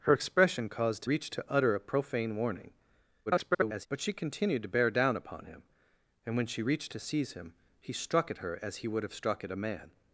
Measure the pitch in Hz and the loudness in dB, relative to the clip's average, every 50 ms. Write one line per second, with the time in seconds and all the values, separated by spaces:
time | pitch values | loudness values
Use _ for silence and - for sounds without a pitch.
0 | - - - - - - _ 185 185 175 - - 117 101 - - 117 117 110 - | 6 6 4 4 4 0 _ 6 6 6 4 -2 -4 -4 -2 0 0 0 0 -2
1 | - 131 143 156 - - - - - - 139 139 131 120 101 98 - - - 139 | 0 0 0 0 -2 -6 -6 -6 -6 2 2 4 4 4 2 2 0 0 0 0
2 | 135 - - 120 113 113 107 104 117 120 95 - - - - _ _ _ _ _ | 0 0 -2 -2 -2 -2 -2 0 0 -2 -2 -4 -10 -16 -20 _ _ _ _ _
3 | _ _ _ _ _ - - 180 - _ 185 - - 110 107 101 - _ 139 135 | _ _ _ _ _ 2 2 2 2 _ 2 2 2 0 0 -4 -4 _ -4 -2
4 | - 208 202 - 180 147 - - - 208 151 117 107 98 92 120 123 117 104 120 | -2 -4 -2 -2 -4 -4 0 0 2 2 2 0 -2 0 2 4 4 4 4 4
5 | 127 135 117 95 - - 82 80 85 82 80 78 - _ _ _ _ _ _ _ | 4 4 2 0 -4 -8 -12 -12 -12 -14 -16 -16 -18 _ _ _ _ _ _ _
6 | _ _ _ _ _ 113 113 123 120 110 - - 107 120 151 156 - - - 110 | _ _ _ _ _ -2 0 0 0 -2 -2 -2 0 0 0 -2 -2 -10 -10 -10
7 | - - - 151 135 - - 90 85 82 - _ _ _ _ _ _ - - - | -6 -2 -2 -2 -2 -2 -6 -14 -14 -14 -18 _ _ _ _ _ _ -8 -6 -6
8 | - - - 165 156 - 104 - - 87 85 - - 104 - - - 113 107 110 | -4 2 2 2 2 2 -6 -6 -4 -6 -6 -4 -6 -8 -8 -6 -6 -2 -2 -2
9 | 104 101 - - - 113 104 - - 90 92 95 104 110 104 80 - 78 _ _ | -2 -4 -8 -4 -2 -2 -2 -2 -4 -6 -4 -4 -4 -4 -4 -6 -10 -16 _ _
10 | _ _ | _ _